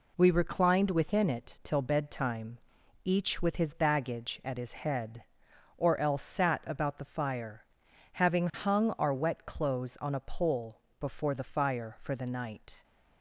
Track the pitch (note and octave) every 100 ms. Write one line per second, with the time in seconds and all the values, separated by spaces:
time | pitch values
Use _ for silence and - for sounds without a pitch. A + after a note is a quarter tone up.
0 | _ - F3+ F3 E3+ - F3+ F#3 G3 E3
1 | D#3+ G#3 G3 A#2+ - - - D3 B2+ D3
2 | D3 - C3 A2+ A2 A#2+ - _ _ -
3 | F#3 F#3+ - - E3+ - D#3+ - D3+ D3+
4 | B2 A#2+ A#2 - C3 B2 A#2+ - D3+ C3+
5 | A2+ A2+ - _ _ - _ _ E3+ -
6 | D3+ C#3+ - - F3 D3 - D3 D3 -
7 | C#3+ - C#3+ B2+ A2+ G#2+ _ _ _ -
8 | _ - F3+ F3 F3 - G3 G3+ A3+ -
9 | D3+ C3+ D#3+ - - - D3 B2+ B2+ -
10 | D3 C#3 - - E3+ B2+ A2+ - _ _
11 | C#3+ - D3+ C3 - - C#3 B2 A2+ A2
12 | - B2+ B2 B2 A#2+ G#2 - - _ _
13 | _ _